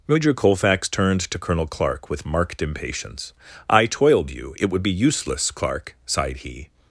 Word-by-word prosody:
Major 150 Hz, 0 st, +4 dB
Colfax 100 Hz, -4 st, +3 dB
turned 95 Hz, -1 st, +1 dB
to 85 Hz, -, -4 dB
Colonel 85 Hz, -3 st, -2 dB
Clark -, -, -4 dB
with -, -, -6 dB
marked 85 Hz, +4 st, -2 dB
impatience. 75 Hz, -2 st, -7 dB, 0.4 s
"I 110 Hz, +1 st, +7 dB
toiled 115 Hz, -, +3 dB
you 65 Hz, -, -12 dB
it 100 Hz, -, +1 dB
would 95 Hz, 0 st, -2 dB
be 100 Hz, -, +1 dB
useless, 90 Hz, -, +1 dB
Clark," -, -, -6 dB
sighed 65 Hz, +1 st, -2 dB
he. 65 Hz, +4 st, -14 dB
90 Hz, 165 wpm, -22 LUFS, 75-100 Hz, 0.4 s, I